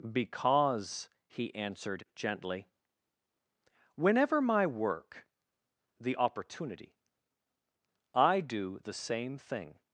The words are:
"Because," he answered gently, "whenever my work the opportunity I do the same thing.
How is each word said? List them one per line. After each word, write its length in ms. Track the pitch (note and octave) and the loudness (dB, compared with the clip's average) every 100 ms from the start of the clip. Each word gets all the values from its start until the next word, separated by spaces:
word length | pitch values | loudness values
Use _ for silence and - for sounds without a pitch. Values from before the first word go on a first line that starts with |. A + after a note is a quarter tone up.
"Because," 1080 | A#2 A#2+ A2 - B2+ C#3 C#3+ A#2 F#2+ - - _ _ | -2 -2 -2 -2 2 4 4 0 -4 -10 -14 _ _
he 240 | - A#2+ | -8 -6
answered 520 | G#2+ G2+ F#2+ G#2 F#2 - | -4 -6 -6 -6 -8 -10
gently, 520 | - A2 G#2 F#2 F#2 - _ _ _ _ _ _ _ _ _ _ _ _ | -6 -4 -4 -4 -6 -8 _ _ _ _ _ _ _ _ _ _ _ _
"whenever 480 | - F3 A3+ C#4+ D4+ | 2 4 6 4 2
my 240 | B3+ G#3+ | 4 4
work 600 | F#3 A2+ G#2+ D#2+ - - _ _ _ _ _ _ _ _ | 2 0 -2 -2 -8 -20 _ _ _ _ _ _ _ _
the 160 | A#2+ | -4
opportunity 800 | B2 B2 - - - D#3 F#2 - _ _ _ _ _ _ _ _ _ _ _ _ | 0 0 0 -10 -8 -8 -8 -14 _ _ _ _ _ _ _ _ _ _ _ _
I 300 | B2 D3+ F#3+ | 4 6 4
do 380 | D3 A2 F#2+ F#2+ | 0 -4 -4 -6
the 100 | - | -10
same 440 | - - A#2 B2 C#3 | -10 -4 -4 -4 -8
thing. 420 | - A#2+ D#2 - _ | -8 -8 -8 -18 _